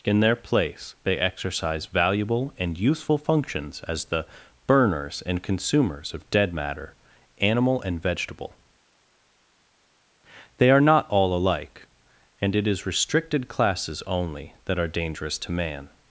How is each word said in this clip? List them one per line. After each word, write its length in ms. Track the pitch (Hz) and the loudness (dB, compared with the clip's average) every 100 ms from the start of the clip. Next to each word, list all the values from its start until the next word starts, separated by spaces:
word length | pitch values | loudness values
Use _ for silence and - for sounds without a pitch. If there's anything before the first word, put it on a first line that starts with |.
In 160 | - 104 | 4 4
their 160 | 110 | 4
place 600 | 117 - 113 78 - - - | 2 2 2 2 -4 -18 -6
they 140 | - 82 | -4 0
exercise 680 | 92 - 92 - 82 80 | -2 -2 -6 -4 -4 -4
valuable 680 | - 92 87 104 104 117 135 - | -2 0 2 0 0 -2 -4 -4
and 220 | 90 82 | -4 0
useful 380 | 113 156 - 151 | 0 0 0 -2
functions 640 | - 160 139 - 73 - - | 2 0 0 -6 -8 -10 -6
as 180 | 82 | -6
the 200 | - 82 80 - - _ | -4 -4 -4 -16 -20 _
burners 560 | - 135 120 78 71 - | 2 4 4 2 -6 -8
and 200 | - 90 | -4 -4
consumers 720 | - 92 - 151 113 71 - | -2 -4 2 2 2 -2 -10
of 160 | - - | -12 0
dead 220 | 104 98 | 2 2
matter, 420 | 85 73 71 71 - _ _ _ _ | -2 -6 -8 -12 -18 _ _ _ _
animal 440 | 101 117 127 131 | 0 2 2 0
and 180 | 95 87 | -2 -2
vegetable. 540 | 90 87 - - - - _ _ _ _ _ _ _ _ _ _ _ _ _ _ _ _ _ - - _ | -2 -2 -6 -10 -14 -16 _ _ _ _ _ _ _ _ _ _ _ _ _ _ _ _ _ -20 -20 _
They 140 | 127 | 6
are 100 | 135 | 6
not 260 | 147 156 - | 6 4 4
all 260 | 98 92 | 2 2
alike, 520 | 90 92 78 78 - - _ _ _ _ _ | 2 2 0 -4 -18 -20 _ _ _ _ _
and 160 | 101 | 0
it 120 | 104 104 | 0 0
is 180 | 95 95 | -2 -2
restricted 600 | - - 160 160 147 123 | -4 0 -2 0 -4 -4
classes 540 | - 110 90 - 76 - | 0 0 0 -6 -8 -4
only 480 | 92 87 71 71 - | -2 -2 -6 -12 -12
that 140 | - 90 | -4 -2
are 80 | 85 | -2
dangerous 500 | 85 82 78 78 - | -2 -4 -6 -8 -8
to 120 | - | -4
man. 400 | 87 82 71 69 _ _ | -4 -4 -6 -14 _ _